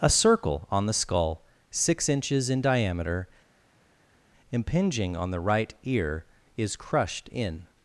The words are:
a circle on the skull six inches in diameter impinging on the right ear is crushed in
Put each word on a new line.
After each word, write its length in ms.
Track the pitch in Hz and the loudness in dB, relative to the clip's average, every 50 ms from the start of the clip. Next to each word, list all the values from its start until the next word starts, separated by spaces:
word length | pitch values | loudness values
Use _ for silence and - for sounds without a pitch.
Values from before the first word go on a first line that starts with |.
| - | 4
a 60 | 151 | 4
circle 580 | - - - 226 226 214 - 80 71 71 - - | 4 6 6 4 4 4 2 -2 -2 -2 -4 -2
on 160 | 101 98 101 | -2 0 0
the 80 | 107 110 | 0 -2
skull 480 | - - - 95 87 82 80 80 - _ _ _ _ _ _ | -2 -2 0 2 2 2 0 -2 -6 _ _ _ _ _ _
six 400 | - - - - 170 - - - | -4 -2 0 0 0 0 2 0
inches 400 | 143 139 131 - 139 135 127 123 | 0 0 0 0 0 0 0 0
in 100 | 131 131 | -2 0
diameter 680 | 127 139 131 123 110 95 87 87 82 82 85 92 90 - - - _ _ _ _ _ _ _ _ _ _ _ _ _ _ _ _ _ _ _ _ _ _ | 2 2 2 2 2 0 0 -2 -2 -2 -2 -2 -4 -8 -14 -20 _ _ _ _ _ _ _ _ _ _ _ _ _ _ _ _ _ _ _ _ _ _
impinging 680 | - 120 113 - 147 175 196 196 143 117 98 90 87 | -4 -4 -2 0 0 2 2 2 0 0 -2 -2 -2
on 140 | 85 90 92 | -2 -4 -2
the 100 | 92 87 | -2 -2
right 320 | 85 101 107 110 110 - - _ - | 0 2 2 2 0 -2 -8 _ -4
ear 420 | 135 131 113 85 73 76 80 - _ - _ _ _ _ | -2 0 0 0 0 -2 -4 -8 _ -20 _ _ _ _
is 180 | - 110 101 - | -4 -4 -4 -4
crushed 540 | - - - - 147 113 - - - - - | -8 -6 -2 0 0 0 0 -6 -12 -12 -8
in 340 | - 123 117 92 80 85 90 _ _ _ | -6 -4 -4 -4 -6 -8 -12 _ _ _